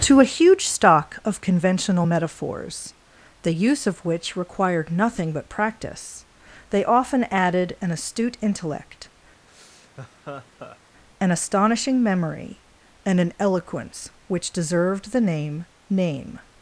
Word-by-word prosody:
To 275 -1 +8
a 270 - +10
huge 360 +9 +6
stock - - +4
of 215 -4 -3
conventional 185 0 +1
metaphors, 165 -2 -4 0.5
the 170 - 0
use 255 - +1
of 190 -4 -3
which 165 +2 -4
required 175 -2 -2
nothing 190 -4 -1
but 145 - -8
practice, 215 +1 -6 0.5
they 200 -3 +1
often 250 +2 +3
added 180 -1 +1
an 185 -3 -3
astute 230 +9 -4
intellect, 185 -8 -6 2.1
an 190 -2 +2
astonishing 230 - +2
memory, 180 -7 -3 0.4
and 190 -3 +2
an 175 -1 0
eloquence 185 -3 -3 0.2
which 180 -2 -3
deserved 180 +4 -1
the 255 - +1
name 160 -5 -2 0.2
name. 180 -8 -3
185 Hz, 115 wpm, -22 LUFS, 170-220 Hz, 2.1 s, a